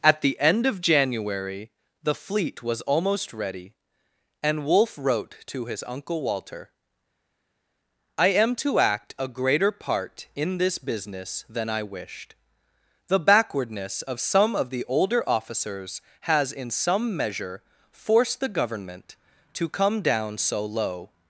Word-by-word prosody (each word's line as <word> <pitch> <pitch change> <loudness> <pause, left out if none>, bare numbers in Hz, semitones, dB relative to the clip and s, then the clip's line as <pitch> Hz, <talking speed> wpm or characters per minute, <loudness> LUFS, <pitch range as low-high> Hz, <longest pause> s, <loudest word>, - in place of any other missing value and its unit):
At 155 0 +7
the 140 - +1
end 180 - +5
of 210 -9 +1
January 110 - +1 0.3
the 150 - +1
fleet 200 -9 -3
was 115 -1 -2
almost 195 +7 0
ready, 95 -2 -7 0.7
and 150 -1 0
Wolfe 210 +7 +4
wrote 130 -6 -1
to 130 -3 -6
his 120 - -6
uncle 145 +6 -5
Walter: 100 -6 -5 1.5
"I - - +6
am 220 +5 +4
to 285 0 0
act 105 0 +2
a 135 -1 -4
greater 135 - +2
part 205 - -5
in 175 +6 -2
this 185 0 +1
business 100 -7 -6
than 115 -1 -4
I 110 0 -1
wished. 100 -3 -11 0.7
The 190 0 +3
backwardness 135 - +3
of 130 -2 -7
some 205 +8 +4
of 130 -10 -1
the 125 -2 -4
older 195 - +2
officers 100 -4 -3 0.2
has 150 -5 +2
in 130 -3 -8
some 195 - +1
measure 95 - -4 0.3
forced 230 +4 +2
the 265 - 0
Government 105 - -5 0.4
to 165 -2 -2
come 200 +4 +1
down 110 - 0
so 105 0 +1
low. 100 -5 -4
135 Hz, 140 wpm, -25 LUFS, -, 1.5 s, At